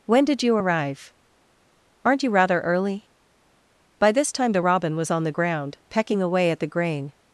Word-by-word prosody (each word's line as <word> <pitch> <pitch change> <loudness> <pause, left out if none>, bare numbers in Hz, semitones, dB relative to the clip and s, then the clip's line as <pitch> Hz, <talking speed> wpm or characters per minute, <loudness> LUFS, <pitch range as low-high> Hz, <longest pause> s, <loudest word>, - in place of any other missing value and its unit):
When 250 +6 +5
did 285 -4 0
you 235 -2 +3
arrive? 165 -9 -2 0.9
Aren't 270 +2 +2
you 260 - +1
rather 185 -4 +3
early?" 195 +4 -2 0.9
By 210 +1 +6
this 285 +5 +1
time 250 -5 0
the 180 - +2
robin 180 -2 +1
was 165 +1 -3
on 165 -1 0
the 155 - -2
ground, 155 -3 -3
pecking 220 -2 -1
away 180 -1 +1
at 160 - -4
the 165 - -3
grain. 155 -3 -4
180 Hz, 180 wpm, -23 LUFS, 165-220 Hz, 0.9 s, By